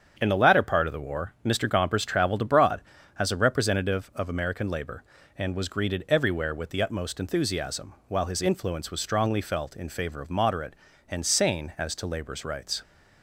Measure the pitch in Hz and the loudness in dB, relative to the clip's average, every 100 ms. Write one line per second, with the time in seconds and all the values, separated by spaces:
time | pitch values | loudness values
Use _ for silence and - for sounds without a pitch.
0 | _ - 107 95 135 185 107 87 80 76 | _ -2 2 6 8 6 4 2 2 -4
1 | 69 71 90 _ 113 117 110 95 92 107 | -6 -6 -6 _ -2 0 2 2 4 0
2 | - 95 90 101 113 143 117 - - - | 0 2 2 2 4 6 6 2 -10 -20
3 | - - 95 92 120 135 107 98 92 95 | -20 -4 -2 2 2 4 2 2 2 -2
4 | - - 90 87 87 90 101 80 71 - | -4 -8 -4 -2 -2 -4 -4 -4 -6 -12
5 | _ - - - 95 92 90 104 101 95 | _ -20 -20 -6 -4 -2 -4 -2 0 -2
6 | - 156 123 85 78 78 82 92 107 101 | 2 2 2 0 -2 -4 -4 -2 0 -2
7 | 87 - 92 175 123 90 69 - 101 - | -4 -4 -2 0 0 -2 -4 -8 -10 -20
8 | _ 95 87 87 90 92 98 82 - 85 | _ -2 0 0 0 0 -2 -4 -6 -8
9 | - 107 110 107 - 85 76 85 85 - | -2 0 2 0 -2 -4 -4 -8 -8 -4
10 | 87 73 80 90 110 90 71 - - _ | -6 -6 -4 2 2 2 -8 -14 -20 _
11 | _ 87 82 - 190 87 78 - 80 - | _ -6 0 2 2 0 -6 -6 -6 -4
12 | 90 82 71 69 78 71 - - - _ | -6 -6 -6 -10 -8 -8 -6 -8 -8 _
13 | _ _ | _ _